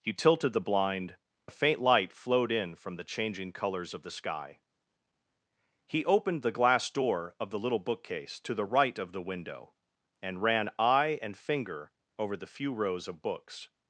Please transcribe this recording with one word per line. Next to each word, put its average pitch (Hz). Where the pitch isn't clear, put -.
He 110
tilted 156
the 113
blind, 95
a -
faint 147
light 120
flowed 123
in 95
from 90
the 87
changing 98
colours 95
of 80
the 87
sky. 73
He 156
opened 185
the 117
glass 123
door 98
of 101
the 104
little 117
bookcase 90
to 120
the 104
right 127
of 90
the 95
window, 80
and 92
ran 110
eye 135
and 104
finger 92
over 101
the 95
few 139
rows 95
of 87
books. -